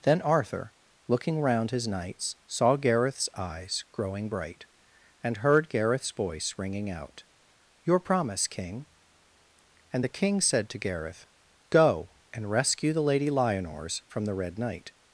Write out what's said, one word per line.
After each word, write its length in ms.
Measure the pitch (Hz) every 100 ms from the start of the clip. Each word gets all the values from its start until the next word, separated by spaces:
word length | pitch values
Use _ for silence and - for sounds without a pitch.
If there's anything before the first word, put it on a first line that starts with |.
Then 180 | - 165
Arthur, 520 | 147 156 104 90 95 _ _ _ -
looking 340 | 120 - 156
round 300 | 139 117 113
his 160 | 123 117
knights, 480 | 95 87 - - - _
saw 280 | - 120
Gareth's 540 | 139 135 117 131 - -
eyes 500 | - 90 80 92 - -
growing 380 | - 98 98 107
bright, 360 | 101 80 - - _ _ _ _ _
and 140 | 120 110
heard 320 | 139 151 156
Gareth's 420 | 113 110 131 -
voice 440 | - 95 78 - -
ringing 320 | 98 101 104
out, 340 | 85 71 - _ _ _ _ _ _
'Your 160 | - 180
promise, 480 | - 185 139 98 -
King.' 400 | - 87 110 147 _ _ _ _ _ _ _ _ _ _
And 100 | 127
the 140 | 127 -
King 240 | 202 202
said 300 | - 127 104
to 80 | 107
Gareth, 480 | 101 87 80 87 - _ _ _ _
'Go 440 | 165 156 85 - _ _
and 180 | 117 104
rescue 440 | 110 131 - 151
the 80 | 156
Lady 280 | 147 139 143
Lyonors 720 | 139 120 98 87 76 80 - _
from 180 | 113 107
the 80 |
Red 240 | 95 90 95
Knight.' 340 | 120 87 - _ _